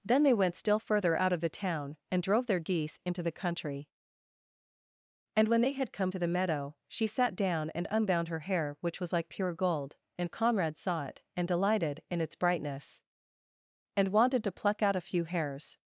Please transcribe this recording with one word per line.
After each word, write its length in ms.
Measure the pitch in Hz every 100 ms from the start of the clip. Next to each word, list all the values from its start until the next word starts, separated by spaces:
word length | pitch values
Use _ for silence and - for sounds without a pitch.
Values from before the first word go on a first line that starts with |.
Then 200 | 196 269
they 100 | 294
went 220 | 226 185
still 240 | - - 214
further 360 | - 208 190
out 180 | 160 185
of 80 | 175
the 80 | 165
town, 480 | - 196 160 143 151 _
and 140 | 185
drove 240 | 180 214 247
their 120 | 180
geese 400 | 160 175 151 -
into 180 | 180 175
the 80 | 165
country. 580 | - 180 165 151 143 147 _ _ _ _ _ _ _ _ _ _ _ _ _ _
And 120 | - 220
when 140 | 233
they 100 | 254
had 200 | 269 269
come 180 | - 185
to 100 | 185
the 80 | 170
meadow, 480 | 175 180 151 139 - _
she 200 | - 220
sat 280 | - 247
down 340 | 175 190 165 156
and 160 | 175 175
unbound 380 | 220 202 170 165
her 120 | 170
hair 360 | 160 185 147 147
which 180 | 175 -
was 140 | 175
like 160 | 170 -
pure 240 | - 185
gold, 440 | 165 185 156 139 - _ -
and 140 | 175
Conrad 460 | - 226 220 165 160
saw 280 | - 170
it 160 | 139 - _
and 120 | - 175
delighted 560 | 175 196 220 156 143 _
in 120 | 170
its 140 | 160
brightness, 680 | - 180 180 143 139 - - _ _ _ _ _ _ _ _ _
and 140 | - 196
wanted 340 | 208 247 254
to 80 | 208
pluck 300 | - 208 208
out 140 | 202
a 60 | 196
few 240 | - 175
hairs. 540 | 165 175 147 139 - - _